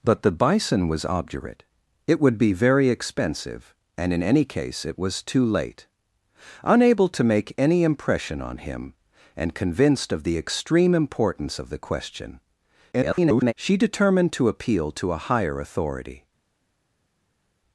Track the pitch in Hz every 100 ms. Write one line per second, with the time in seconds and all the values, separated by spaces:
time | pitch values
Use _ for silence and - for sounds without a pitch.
0 | - 104 107 82 123 208 - 107 87 80
1 | - 90 - 67 64 - _ _ _ _
2 | - 160 139 107 113 92 123 135 135 117
3 | - - 95 71 - 58 _ _ _ -
4 | 90 87 87 147 147 - 64 - 76 80
5 | 95 - - 135 120 98 60 - _ _
6 | _ _ _ _ - - - 233 247 214
7 | 185 - 120 107 - - 139 175 165 147
8 | - 92 - 71 62 62 - 62 65 _
9 | _ _ _ - 82 - 92 85 143 135
10 | - 85 82 82 - - - 165 180 170
11 | 147 - 107 - 71 - 62 73 - 73
12 | - - 53 64 _ _ _ _ _ 123
13 | 135 - 165 - 123 - - 196 233 -
14 | 202 185 175 - 120 - - 98 76 -
15 | 92 80 - 120 85 69 71 - 78 65
16 | 60 64 _ _ _ _ _ _ _ _
17 | _ _ _ _ _ _ _